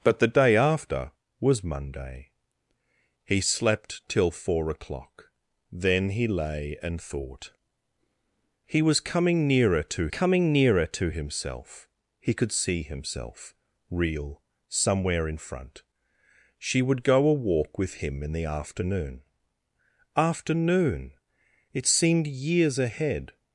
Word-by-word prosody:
But - - +4
the 115 - +6
day 120 -1 +6
after 145 - +1 0.3
was 130 -3 +2
Monday. 70 -4 -10 0.9
He 100 - +1
slept 110 +3 0
till - - +2
four 80 -1 -3
o'clock. 80 - -11 0.5
Then 95 +1 +1
he 115 +4 -1
lay 75 -6 -4
and 85 -1 -6
thought. 70 -5 -11 1.1
He 155 - +1
was 155 -2 +5
coming 170 -3 +1
nearer 125 - +4
to 85 -1 -4
coming 180 - +2
nearer 135 -4 +5
to 90 -3 -3
himself, 75 -5 -8 0.3
he - - -1
could - - -2
see 85 -3 0
himself, 70 -4 -10 0.3
real, 80 -5 -4 0.3
somewhere 90 -4 +1
in 80 0 -6
front. 65 -4 -14 0.8
She 130 - +1
would 130 -1 0
go 135 +2 +5
a 155 - +6
walk 100 - -1
with 95 -2 -3
him 75 -6 -7
in 75 +1 -6
the 80 0 -4
afternoon. 75 -1 -5 0.9
Afternoon! 160 - +1 0.6
It - - -4
seemed 165 -2 +5
years 150 +1 +1
ahead. 125 - -3
95 Hz, 120 wpm, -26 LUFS, -, 1.1 s, the